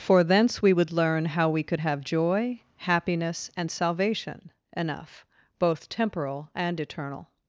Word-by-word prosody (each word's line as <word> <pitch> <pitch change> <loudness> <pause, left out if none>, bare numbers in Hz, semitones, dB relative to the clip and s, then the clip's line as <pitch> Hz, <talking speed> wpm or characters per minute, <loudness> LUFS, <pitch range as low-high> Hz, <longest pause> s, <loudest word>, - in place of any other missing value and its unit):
For 185 -2 +6
thence 205 +7 +4
we 195 -2 +8
would 175 -2 +2
learn 160 -1 +2
how 165 0 +2
we 155 0 +1
could 155 +1 -3
have 150 -3 -1
joy, 180 - 0 0.2
happiness, 170 -2 -1
and 175 -3 -4
salvation 180 +2 -2 0.3
enough, 160 -2 -6 0.3
both 170 -3 0
temporal 150 -10 -3
and 175 -2 -2
eternal. 145 -2 -8
170 Hz, 145 wpm, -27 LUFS, 160-180 Hz, 0.3 s, we